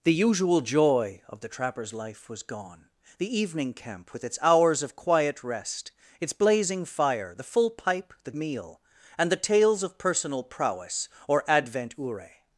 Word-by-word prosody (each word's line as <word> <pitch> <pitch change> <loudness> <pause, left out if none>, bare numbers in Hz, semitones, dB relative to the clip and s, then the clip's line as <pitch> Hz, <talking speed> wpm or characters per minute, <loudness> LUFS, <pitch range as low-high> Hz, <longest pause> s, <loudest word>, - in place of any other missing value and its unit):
The 165 - +5
usual 185 -3 +3
joy 125 - +2
of 105 0 -16
the - - -10
trapper's 120 -3 -6
life 110 -1 -11
was 115 -3 -10
gone, 90 -6 -14 0.3
the 205 +6 -3
evening 160 - -3
camp 100 -7 -15
with 120 - -11
its 120 - -6
hours 165 -1 +6
of 145 - -8
quiet 155 -6 +1
rest, 120 -2 -6 0.3
its 170 - -3
blazing 205 -3 +2
fire, 135 - -1
the - - -12
full 235 -1 +2
pipe, 185 -4 -3
the - - -11
meal, 150 -4 -7 0.4
and 170 +2 +1
the 185 - +1
tales 215 -1 +5
of 190 0 -6
personal 160 -8 -1
prowess - - -4 0.2
or 145 0 +3
advent 130 -5 +1
ure. 130 -4 -10
150 Hz, 165 wpm, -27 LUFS, 120-185 Hz, 0.4 s, hours